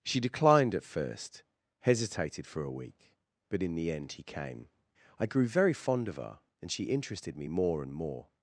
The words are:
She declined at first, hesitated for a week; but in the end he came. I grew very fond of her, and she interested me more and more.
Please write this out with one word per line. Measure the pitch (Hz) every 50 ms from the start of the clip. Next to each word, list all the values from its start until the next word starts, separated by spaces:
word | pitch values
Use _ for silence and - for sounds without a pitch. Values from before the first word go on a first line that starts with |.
| _
She | - - 131
declined | 120 123 - - 156 151 151 147 135 117 95
at | 87 -
first, | - - 82 71 62 57 - - - - - _ _ _ _ _ _ _ _
hesitated | - 123 123 113 117 101 - - 82 76 - - 73
for | - - 78 73
a | 69
week; | 64 65 64 - - _ _ _ _ _ _ _ _ _ _ _
but | 107 90 92
in | 87 82
the | 82 82 82
end | 80 73 71 69 -
he | - 76
came. | - - 78 71 65 62 58 60 - _ _ _ _ _ _ _ - - -
I | 113
grew | 107 - 135 127
very | 117 110 180 196 185 147
fond | - - - 131 123 117
of | 107 78
her, | 67 58 53 53 - _ _ _ _
and | - 87
she | - - 104
interested | - 127 139 135 - 107 - - 87 73
me | 73 71
more | 76 82 92 92 87 82 76 69
and | 65 69
more. | 76 82 76 67 62 64 _ _ _